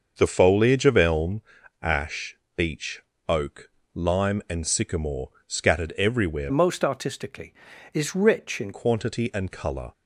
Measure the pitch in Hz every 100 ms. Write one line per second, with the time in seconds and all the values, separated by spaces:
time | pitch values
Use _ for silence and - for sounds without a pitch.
0 | _ - 92 - 92 101 117 135 143 113
1 | 85 80 82 107 _ - - _ 80 76
2 | 76 - - _ _ - 85 67 - -
3 | _ _ - 82 71 - - _ _ -
4 | 87 90 98 101 - 85 78 - 110 85
5 | 76 67 64 _ _ - 101 82 78 -
6 | 101 123 90 76 69 139 180 - 156 127
7 | 143 - 107 - - _ - - - 156
8 | 147 185 214 - - - 101 - 120 113
9 | 120 - 117 104 95 - 78 67 60 _